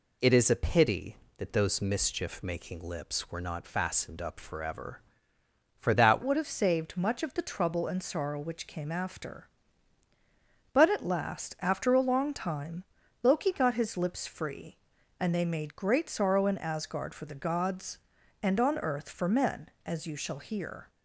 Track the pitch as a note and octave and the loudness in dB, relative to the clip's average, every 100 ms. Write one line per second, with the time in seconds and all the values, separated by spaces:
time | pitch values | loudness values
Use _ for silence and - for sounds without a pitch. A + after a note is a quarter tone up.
0 | _ _ B2 B2 A#2 A#2 - E3+ C3+ F2+ | _ _ 6 6 6 2 4 4 4 2
1 | F2+ - - _ G2+ G#2+ G2+ - G2 G2+ | -4 -14 -20 _ -2 2 2 2 0 0
2 | - - F2 - F#2+ F2 - E2+ E2+ E2+ | -2 -2 -6 -6 -6 -6 -8 -10 -8 -8
3 | - - - F2 F2+ E2+ - G#2 E2+ - | -6 -8 -6 -6 -4 -6 -4 -2 -2 -2
4 | - D#2+ E2 - - D#2 D#2+ D#2 - B2+ | -6 -6 -8 -8 -12 -8 -6 -6 -12 -14
5 | _ _ _ _ _ _ _ _ - G#2+ | _ _ _ _ _ _ _ _ 0 6
6 | A2+ A2+ B3+ C#4+ D4+ - G3 E3 D#3+ F3+ | 6 6 2 0 0 0 2 2 0 -2
7 | F#3+ B3 C#4+ - E4+ - E3+ E3+ E3+ F#3 | -2 -2 -4 -4 -6 -2 0 0 -2 -2
8 | - E3+ C#3+ D3 D#3 E3 - E3+ D3 E3+ | -4 -4 -2 -4 -6 -8 -10 -8 -4 -4
9 | F#3 - - - - _ _ _ _ _ | -4 -8 -12 -12 -18 _ _ _ _ _
10 | _ _ _ _ _ _ _ C4 E4 G#4 | _ _ _ _ _ _ _ 6 6 6
11 | F3 F3 D3+ E3 - - F3+ F#3+ B3+ B3+ | 0 -2 -4 -8 -12 -4 -2 0 4 4
12 | B3+ B3+ C#4+ C#4+ F3+ D3 C#3+ E3+ - _ | 4 0 -2 -4 -6 -6 -6 -10 -12 _
13 | _ _ A#3+ D#4 G4 - B3+ A#3 A3 - | _ _ 4 6 2 2 2 2 -2 0
14 | F3+ F3+ - - D3+ - E3 _ _ _ | -2 -2 -12 -6 -6 -6 -14 _ _ _
15 | _ _ F3+ F3 F3 E3 D3+ - F#3+ C4+ | _ _ 0 2 0 -2 -6 -4 2 2
16 | E4 - F#3+ G3 G3 G3 D#3+ D#3 - D3+ | 0 -2 2 4 2 0 -4 -6 -6 -6
17 | C#3+ - D3 D3 E3+ E3+ F#3 F#3+ - - | -6 -8 -12 -6 -4 -2 -2 -4 -12 -16
18 | _ _ _ _ G3 G3 B3+ D4+ E3 C#3+ | _ _ _ _ 0 2 2 2 -2 -4
19 | - - F3 A#3+ C4 - D#3 _ - E3 | -8 -4 0 2 2 -2 -14 _ -8 -6
20 | E3 D3+ - C#3+ - G#3+ E3 E3 - _ | -6 -8 -6 -8 -6 -6 -6 -10 -16 _